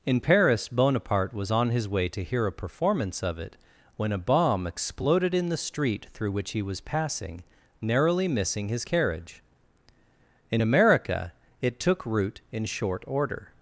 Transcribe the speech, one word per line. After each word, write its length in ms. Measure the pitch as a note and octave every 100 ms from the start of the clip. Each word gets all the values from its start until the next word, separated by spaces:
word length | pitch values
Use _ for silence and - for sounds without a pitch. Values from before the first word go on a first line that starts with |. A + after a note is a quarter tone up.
In 160 | - B2+
Paris 480 | D3 G3 F3 A2+ -
Bonaparte 640 | A#2+ C3+ B2+ - G2+ F#2+
was 180 | G#2 G2
on 180 | A2 A#2+
his 180 | A#2+ G#2
way 220 | G2 F2+
to 140 | -
hear 240 | F2+ B2 G#2
a 40 |
performance 720 | - F2+ - F3 G3+ G2 -
of 160 | F#2 E2
it 200 | E2+ - _ _ _ -
when 140 | G#2+
a 60 | G2+
bomb 480 | F2+ D3 E3 G2
exploded 680 | F2 - - - C#3 F3+ F3+
in 140 | F3+ F3
the 80 | E3
street 500 | - - C#3 G2+ -
through 200 | - G#2+
which 200 | G2+ G2
he 120 | A2+
was 180 | G2 F#2+
passing, 640 | - D#3+ D#3 - E2+ E2+ - _ _ _
narrowly 460 | A2 B2 D#3+ F3+ F#3+
missing 400 | B2 F#2 G#2+ G#2
his 160 | A#2+
carriage. 640 | - E3+ B2 D#2+ D#2+ - _ _ _ _ _ _ _ _ _ _ _
In 100 | A2+
America 720 | A2+ C#3 A3+ E3+ - F2+ F2 _ _ _
it 180 | B2+ A#2+
took 260 | F3 F3+ A#2+
root 360 | A2 G2 - _
in 140 | A2+ A2
short 380 | - G2+ F#2 -
order. 460 | C3+ C#3 - F#2+ _